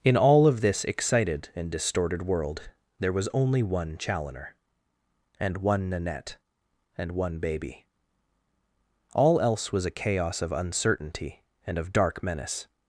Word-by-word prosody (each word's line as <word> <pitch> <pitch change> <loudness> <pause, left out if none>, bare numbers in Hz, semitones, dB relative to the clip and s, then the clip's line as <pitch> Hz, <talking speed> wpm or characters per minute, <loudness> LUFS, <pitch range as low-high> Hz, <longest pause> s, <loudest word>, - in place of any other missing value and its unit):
In 130 -2 +6
all 145 +5 +9
of 125 -7 +4
this 100 -2 +2
excited - - 0
and 85 -1 -6
distorted 85 +2 -1
world 85 -5 -3 0.3
there 95 0 0
was 95 +2 -1
only 130 -1 +3
one 90 -7 -3
Challoner, 70 -4 -6 0.8
and 95 -2 -3
one 100 -1 +1
Nanette, 85 -2 -6 0.6
and 85 0 -6
one 90 -2 -3
baby. 80 -1 -6 1.3
All 160 +1 +6
else 115 -3 0
was 100 -2 -1
a 90 - -2
chaos 95 -3 -2
of 85 0 -3
uncertainty 90 -2 -2 0.2
and 85 - -4
of 85 +3 -6
dark 95 -5 +2
menace. - - -5
90 Hz, 140 wpm, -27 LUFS, 85-105 Hz, 1.3 s, all